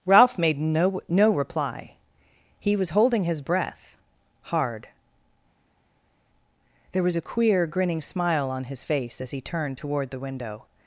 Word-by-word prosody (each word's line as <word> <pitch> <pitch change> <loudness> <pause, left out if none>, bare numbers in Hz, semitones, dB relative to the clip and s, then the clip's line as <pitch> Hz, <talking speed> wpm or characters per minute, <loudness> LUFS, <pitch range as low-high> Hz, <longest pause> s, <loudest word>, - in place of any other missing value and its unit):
Ralph 205 +4 +8
made 160 -4 +2
no 165 +5 +1
no 200 +5 +5
reply; 140 -11 -3 0.6
he 205 0 +1
was 190 -3 0
holding 215 +2 +3
his 170 -2 -1
breath 175 +6 -4 0.5
hard. 130 -10 -2 2.1
There 185 0 +1
was 175 -1 +1
a 165 - -1
queer 215 -7 +2
grinning 170 -1 -1
smile 165 -7 0
on 130 0 -5
his 135 0 -2
face 130 -6 -2
as 130 -1 -5
he 135 - -5
turned 150 -4 -4
toward 145 -2 -4
the 130 - -7
window. 125 -5 -8
160 Hz, 145 wpm, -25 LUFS, 135-185 Hz, 2.1 s, Ralph